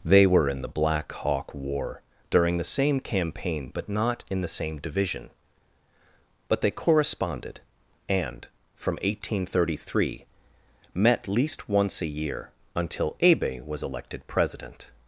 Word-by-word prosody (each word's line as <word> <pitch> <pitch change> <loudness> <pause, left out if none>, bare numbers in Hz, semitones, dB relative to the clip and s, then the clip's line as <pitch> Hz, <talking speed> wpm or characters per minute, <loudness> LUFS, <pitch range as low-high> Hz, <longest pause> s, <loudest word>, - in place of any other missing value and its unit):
They 100 +3 +9
were 90 -7 +5
in 65 -1 -4
the - - -4
Black 80 0 0
Hawk 70 -2 -2
War 70 0 -5 0.3
during 85 0 +4
the 85 - -1
same 140 -1 +2
campaign, 85 - -3
but - - -6
not 110 +4 0
in 95 -1 -1
the 85 -1 -1
same 80 -1 -3
division. 90 +5 -2 1.2
But - - +1
they - - +3
corresponded, 155 -3 +1 0.5
and, 85 -12 -1 0.3
from - - -3
eighteen 105 -1 -1
thirty 85 -4 0
three, - - -1 0.7
met 115 +5 +4
least 125 +10 0
once 100 -2 +3
a 85 - -1
year, 75 -1 -5 0.3
until 85 -2 -1
Abe 160 - +5
was 75 -1 -5
elected - - -7
President. - - -2
90 Hz, 140 wpm, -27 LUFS, 75-100 Hz, 1.2 s, They